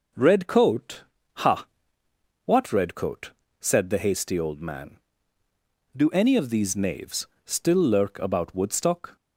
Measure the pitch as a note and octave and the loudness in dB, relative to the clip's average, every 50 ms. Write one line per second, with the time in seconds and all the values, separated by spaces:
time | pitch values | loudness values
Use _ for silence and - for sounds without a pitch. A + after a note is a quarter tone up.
0 | _ _ _ A2+ A#2+ D#3+ G3 G3+ F3+ - - A#3 A#3+ D#3+ G#2+ C3 _ - - - | _ _ _ 4 4 4 4 4 0 2 2 4 4 4 2 -2 _ -12 -20 -20
1 | - _ _ _ _ _ _ - - C#3 F#2+ - - _ _ _ _ _ _ _ | -20 _ _ _ _ _ _ 0 2 2 2 2 -4 _ _ _ _ _ _ _
2 | _ _ _ _ _ _ _ _ _ - G#3 B3+ A#3+ - - G2+ F2+ E2 - - | _ _ _ _ _ _ _ _ _ 2 2 2 2 2 0 0 0 0 -4 -6
3 | - D#2 A1+ _ - - _ _ _ _ _ _ - - - A2 F#2+ F2+ G2+ F#2+ | -6 -6 -6 _ -16 -20 _ _ _ _ _ _ -4 0 2 2 2 0 -4 -2
4 | - G2+ F#2 - - - F#2+ F2 D#2+ D#2 D2+ D2 E2 D#2+ D2+ C#2 C#2 - - _ | 0 -2 -2 -2 -4 -4 -4 -2 -2 -4 -6 -8 -10 -10 -10 -10 -14 -18 -20 _
5 | _ _ _ _ _ _ _ _ _ _ _ _ _ _ _ _ _ _ _ B2+ | _ _ _ _ _ _ _ _ _ _ _ _ _ _ _ _ _ _ _ 0
6 | D3 D#3+ - F3+ G#3 C4 C4+ A#3 D3+ A#2+ A2+ A2 G#2 F#2+ - G2+ G2 F#2 C#2+ - | 0 2 2 2 2 4 2 2 0 0 0 0 0 0 -2 -2 -2 -2 -4 -6
7 | - - - - - _ _ _ _ - - - - E3+ F3 F#3+ F3 B2+ G#2 G2+ | -12 -10 -10 -10 -10 _ _ _ _ -8 -8 -2 0 2 2 2 2 4 4 2
8 | G2+ G2 _ - - G2 G2 F2+ E2+ - - F2+ F#2+ G#2 - - - E3+ F3 _ | 2 0 _ -8 -4 -2 -2 -2 -2 -4 -2 -4 -2 -2 -2 -2 -2 -2 -2 _
9 | - - - _ _ _ _ | -8 -20 -20 _ _ _ _